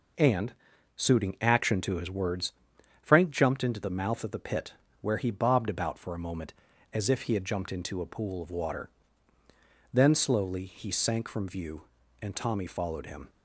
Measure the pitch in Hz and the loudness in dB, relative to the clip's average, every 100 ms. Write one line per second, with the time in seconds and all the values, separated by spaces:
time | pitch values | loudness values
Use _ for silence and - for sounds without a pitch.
0 | _ - 147 98 113 - _ _ _ - | _ 4 4 4 -2 -8 _ _ _ -6
1 | - 123 98 - 117 117 - 98 - 87 | 4 4 4 0 2 2 2 0 0 -4
2 | 85 95 90 90 - _ _ _ _ _ | -4 -2 -2 -2 -6 _ _ _ _ _
3 | - 156 180 139 131 131 127 107 98 92 | 6 6 6 4 2 4 0 -2 -4 -2
4 | 98 113 104 101 - 101 - - _ _ | -2 -2 -4 -8 -4 -4 -4 -20 _ _
5 | 98 107 123 101 117 127 110 90 82 - | -2 0 -2 0 2 4 2 -2 -4 -4
6 | - 85 85 82 80 _ _ _ _ 110 | -8 -6 -6 -6 -8 _ _ _ _ -4
7 | 101 131 - 107 90 101 92 90 87 92 | 0 0 2 -2 0 -6 -4 -6 -6 -6
8 | 82 - 104 92 85 87 80 76 - _ | -6 -6 -6 -6 -6 -4 -4 -6 -10 _
9 | _ _ _ _ _ _ _ _ _ 123 | _ _ _ _ _ _ _ _ _ 6
10 | 139 156 - 113 95 92 95 - 104 - | 6 6 2 2 2 -4 -8 -10 -6 -2
11 | - 113 110 113 95 95 82 78 - _ | 0 -2 -4 -6 -6 -6 -8 -10 -16 _
12 | _ _ 104 95 117 101 90 - 87 80 | _ _ -8 -4 -2 -2 -4 -4 -4 -6
13 | - 71 67 _ | -10 -14 -16 _